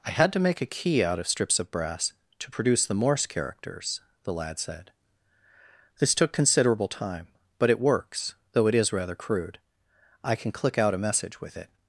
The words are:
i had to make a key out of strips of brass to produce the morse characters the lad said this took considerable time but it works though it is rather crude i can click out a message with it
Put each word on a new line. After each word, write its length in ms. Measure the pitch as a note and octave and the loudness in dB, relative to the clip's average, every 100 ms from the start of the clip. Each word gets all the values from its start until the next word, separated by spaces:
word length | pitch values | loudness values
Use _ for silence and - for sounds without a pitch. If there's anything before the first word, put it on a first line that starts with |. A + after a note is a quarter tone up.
i 80 | - | -6
had 220 | - E3 | 2 2
to 60 | F#3+ | 4
make 220 | F3+ E3+ | 2 0
a 100 | C3 | -6
key 320 | - F3 C#3+ | -4 0 2
out 160 | F2 F2 | 2 0
of 80 | F2 | -4
strips 320 | - G2+ - | -2 0 0
of 100 | F2 | -2
brass 440 | F2 D#2+ E2 - _ _ _ | -4 -4 -4 -6 _ _ _
to 120 | - | -12
produce 360 | - A#2+ A#2+ - | -2 2 2 2
the 80 | |
morse 320 | G2+ B2+ C#3+ - | 0 2 0 -2
characters 720 | - C2+ - - - - - _ _ | -4 -6 -8 -14 -10 -10 -10 _ _
the 100 | - | -6
lad 240 | E2+ D#2+ D#2 | -4 -6 -8
said 340 | - E2+ F2 _ _ _ _ _ _ - - - _ _ | -10 -10 -16 _ _ _ _ _ _ -20 -20 -20 _ _
this 160 | - | 0
took 180 | - E3 | 2 2
considerable 540 | - C#3+ - B2 G#2+ G2+ | 2 4 4 4 2 -2
time 400 | - G2+ F2 D#2+ _ _ _ | -4 -6 -6 -12 _ _ _
but 100 | A#2+ | 2
it 100 | A2+ | 4
works 540 | C3+ A#2+ - - - - _ | 2 2 -2 -10 -10 -12 _
though 120 | B2 | 2
it 80 | G#2+ | 4
is 180 | A#2 G#2 | 4 2
rather 240 | G2 F2+ | -2 -4
crude 440 | F2 - G2+ E2 - _ _ _ _ _ _ | -8 -4 -4 -4 -12 _ _ _ _ _ _
i 120 | C3 | -2
can 160 | A2+ A#2+ | -2 -2
click 280 | - C#3+ - | -2 0 2
out 160 | G#2+ | 2
a 120 | F#2+ G#2+ | 2 0
message 320 | - F2+ - | -2 -4 -12
with 200 | E2 - | -14 -14
it 120 | - _ | -16 _